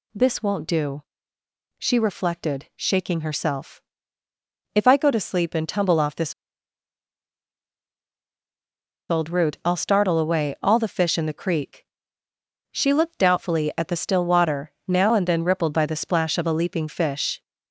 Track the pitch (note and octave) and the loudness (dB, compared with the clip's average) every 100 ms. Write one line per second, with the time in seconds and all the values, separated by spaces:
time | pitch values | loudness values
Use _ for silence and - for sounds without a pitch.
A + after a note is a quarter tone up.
0 | _ G3 B3+ - G#3 F#3+ D#3 E3 D3 C#3+ | _ 0 0 0 -4 -4 -2 -2 -2 -6
1 | _ _ _ _ _ _ _ _ - A#3+ | _ _ _ _ _ _ _ _ -2 0
2 | G#3+ - F3 E3+ D#3 C#3 - - - F#3 | 0 -2 -4 -2 -4 -6 -10 -10 -2 -2
3 | - E3+ D#3 D3 D#3+ C#3 - - _ _ | 0 -4 -2 -2 -2 -4 -8 -20 _ _
4 | _ _ _ _ _ _ _ G#3+ B3+ C#4 | _ _ _ _ _ _ _ 2 4 4
5 | D4 A#3+ - F#3 E3+ D#3+ D#3 G#3 G3 D#3+ | 4 0 -2 -2 0 -2 -4 -2 2 2
6 | D3 - D#3+ - _ _ _ _ _ _ | 0 -2 -6 -6 _ _ _ _ _ _
7 | _ _ _ _ _ _ _ _ _ _ | _ _ _ _ _ _ _ _ _ _
8 | _ _ _ _ _ _ _ _ _ _ | _ _ _ _ _ _ _ _ _ _
9 | _ E3 D#3+ F3 D#3+ - - F3 - G3+ | _ -2 0 0 0 0 -2 -2 2 2
10 | G3+ E3 D#3 E3 D3 - - A3 G#3+ - | 4 2 0 0 -2 -2 0 2 0 0
11 | F3 - D#3 D3 - E3 C#3 - _ _ | 0 0 -2 -4 -2 -2 -2 -12 _ _
12 | _ _ _ _ _ _ _ - C#4 C#4+ | _ _ _ _ _ _ _ -2 0 2
13 | E4+ _ F#3 F3+ - E3 D3+ - E3 F3 | 0 _ 2 2 0 0 0 -2 -4 -4
14 | - F#3 F3 F3 E3+ C#3+ - _ - F3+ | 0 0 2 2 2 -2 -8 _ -2 2
15 | G3+ A3+ F3+ E3+ E3+ F#3 D#3+ D#3 D3+ D#3 | 4 2 2 0 0 0 0 0 -2 -4
16 | - F3 D#3+ - E3 D#3+ E3+ E3 D#3 - | -2 -2 0 -2 -2 -2 -2 -2 -6 -2
17 | D#3 C#3 - - _ _ _ | -2 -2 -6 -8 _ _ _